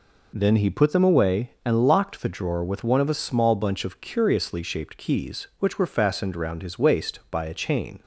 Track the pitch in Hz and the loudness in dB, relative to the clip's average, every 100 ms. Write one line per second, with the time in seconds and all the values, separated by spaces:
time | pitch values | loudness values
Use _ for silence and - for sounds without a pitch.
0 | _ _ _ 110 101 107 101 - 147 180 | _ _ _ 0 4 4 2 2 2 4
1 | 185 160 95 95 123 _ 120 113 127 175 | 4 6 4 2 -2 _ -2 2 4 2
2 | 190 - - 87 90 85 87 98 113 131 | 0 -6 -8 -4 -4 -2 -2 -4 0 2
3 | 143 147 - 120 117 110 104 101 95 - | 2 -2 -2 2 2 2 0 -2 -6 -8
4 | - - 220 107 - 87 82 80 78 - | -8 0 2 0 -2 -6 -6 -8 -8 -10
5 | - 123 67 - - _ - - 180 - | -2 -2 -2 -12 -16 _ -4 0 -2 2
6 | 104 - 95 85 80 82 90 - 147 87 | 0 0 -6 -4 -4 -6 -8 0 2 2
7 | - - _ 82 80 80 - 139 65 50 | -2 -12 _ -6 -6 -6 -4 -4 -4 -12